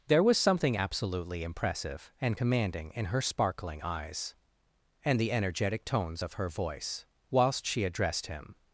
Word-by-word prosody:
There 155 +3 +8
was 240 +2 +7
something 165 - +4
absolutely 90 -3 -2
impressive 85 -4 -4
and 120 -4 0
commanding 105 -11 0
in 115 -4 -3
her 130 +9 +1
sparkling 80 - -1
eyes, - - -5 0.7
and 135 -5 +3
the 115 0 +1
energetic 100 -1 0
tones 85 0 -1
of 90 - -5
her 95 -5 -3
voice, 80 - -4 0.3
whilst 130 +1 +4
she 115 - +1
addressed 90 -3 0
him. - - -11
105 Hz, 150 wpm, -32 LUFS, 90-125 Hz, 0.7 s, There